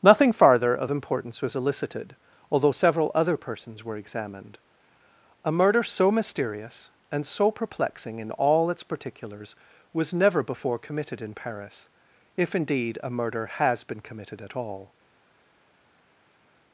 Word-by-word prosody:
"Nothing 215 +7 +10
farther 120 - +7
of 135 - -3
importance 125 -4 -4
was 140 - -3
elicited, 135 +2 -4 0.3
although 145 0 +4
several 165 +1 +3
other 160 0 +3
persons 110 -2 -11
were 110 -2 -8
examined. 105 -2 -10 0.9
A 155 - +1
murder 195 +8 +5
so 190 -2 +3
mysterious, 115 - -3 0.2
and 145 0 -3
so 205 +6 +2
perplexing 130 - -5
in 110 0 -9
all 160 +4 +4
its 175 - -4
particulars, 105 -9 -11 0.4
was 160 0 -2
never 195 +4 +4
before 120 -3 -4
committed 150 -5 -7
in 105 -1 -9
Paris, 100 -4 -11 0.5
if 180 +1 0
indeed 135 -9 -1
a 135 - -5
murder 115 -2 -4
has 120 +2 0
been 110 - -10
committed 105 -1 -14
at 100 - -14
all. 100 -6 -8
130 Hz, 135 wpm, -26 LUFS, 110-165 Hz, 0.9 s, Nothing